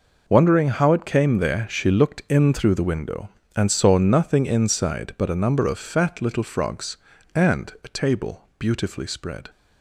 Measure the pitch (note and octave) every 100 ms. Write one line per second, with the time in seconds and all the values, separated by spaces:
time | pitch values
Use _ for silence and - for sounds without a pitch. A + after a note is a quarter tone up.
0 | _ _ _ G#2 E3+ E3 D3 A#2 C#3+ E3
1 | - C#3+ C#3+ A2 E2 E2+ A2 - F#2+ G2
2 | D3 - _ C#3+ C#3+ C#3 A2+ F2+ F2 D#2+
3 | D2 G1+ G#2 _ _ - G#2 - G#2 F#2
4 | F#2+ C3+ E3 C#3+ C3+ A2+ A2 - F2+ C2+
5 | A1+ - F#2 F2 G#2+ C#3 B2+ A#2+ - D#3
6 | E3+ - A#2+ A#2 A2+ - B1+ - - -
7 | _ _ _ D#3 F3 D2+ - - - -
8 | C3+ B2 A#1 - _ _ A2 A#2 - -
9 | - - F2 A#1 - _ _ _